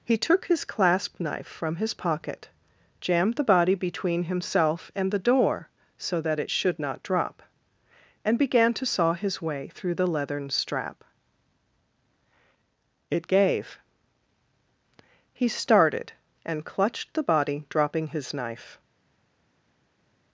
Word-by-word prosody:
He 230 -1 +2
took 335 - +3
his 345 -4 +1
clasp 185 -2 +1
knife 165 -4 -4
from 160 -1 -5
his 220 +5 -2
pocket, 165 -2 -4 0.5
jammed 180 +6 +2
the 290 - 0
body 185 -5 +5
between 175 -1 -2
himself 170 -2 0
and 190 -1 -1
the 205 - +1
door 245 +7 +2 0.3
so 170 -2 -2
that 155 -1 -1
it - - -3
should 180 -2 +1
not 145 -3 -5
drop, 185 -2 -1 0.8
and 225 +2 +2
began 240 -4 +4
to 260 - -4
saw 165 -8 +2
his 195 +1 -3
way 145 -4 -4
through 175 -2 -3
the 185 0 +1
leathern 145 -3 -3
strap. 135 - -2 2.1
It 170 - -2
gave. 195 0 +2 1.5
He 245 - 0
started, 225 - +4 0.3
and 160 -2 -4
clutched 200 +4 -2
the 315 -1 -1
body, 150 - +1
dropping 155 +1 0
his 150 -3 -6
knife. 120 -3 -7
175 Hz, 125 wpm, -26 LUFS, 155-200 Hz, 2.1 s, body